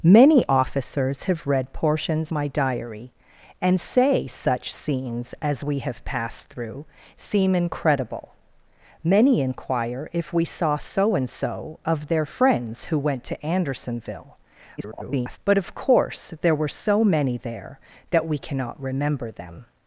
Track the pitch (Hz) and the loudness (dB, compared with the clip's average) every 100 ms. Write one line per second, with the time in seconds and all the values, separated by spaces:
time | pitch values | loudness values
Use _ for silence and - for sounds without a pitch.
0 | 160 214 277 302 - 131 131 139 - - | 10 10 10 8 4 2 2 -2 -4 -2
1 | 131 139 - 170 143 135 127 - 156 151 | -2 -2 -2 -2 0 0 -2 -2 0 0
2 | - 156 160 156 147 147 135 123 117 107 | 0 -2 -2 -4 -2 0 0 -2 -6 -10
3 | 123 _ _ - - _ 185 185 - - | -14 _ _ -20 -20 _ 0 0 2 2
4 | 262 180 131 - - 127 - - - 131 | 4 2 -2 -4 0 0 -4 -8 -4 -4
5 | 131 117 120 - 151 143 147 143 135 - | -4 -6 -8 -6 -4 -4 -2 -4 -4 -6
6 | - 127 117 - - 127 113 113 156 - | -6 -4 -6 -10 -14 -10 -8 -10 -14 -20
7 | - - - 208 190 185 175 - 165 139 | -20 -14 -2 2 2 2 0 0 2 2
8 | 117 107 - _ _ _ _ _ - - | -2 -8 -12 _ _ _ _ _ -20 -4
9 | 160 196 262 208 131 127 - 127 117 123 | 2 4 6 4 0 -4 -4 -4 -2 -6
10 | - 170 - 170 165 - 160 147 - - | -4 -4 0 -2 -2 -2 0 0 -2 0
11 | 202 175 127 - 123 101 147 160 - 156 | 2 2 -2 -4 -4 -4 -10 -8 -2 -2
12 | 147 165 151 - 262 147 120 117 - 151 | 0 -2 -2 2 2 2 -2 -10 -4 -2
13 | 143 135 - - 151 185 151 131 - 117 | -2 -4 -6 -8 -2 -2 -2 -4 -6 -6
14 | 113 90 76 - _ _ - - 208 - | -8 -12 -14 -20 _ _ -18 -12 -10 -10
15 | - 139 123 - - 196 175 - - 226 | -6 -4 -4 -4 0 0 0 -6 4 4
16 | 120 - - 160 175 151 151 - - 208 | 4 -6 -12 0 2 2 0 -2 0 2
17 | 220 160 135 123 117 113 - - - - | 4 2 0 -2 -6 -10 -12 -16 -20 -20
18 | _ 165 160 151 - 135 120 - 135 131 | _ 0 0 -4 -2 -4 -4 -6 -6 -2
19 | 147 143 117 - 87 85 120 _ | 0 -2 -4 -10 -14 -14 -18 _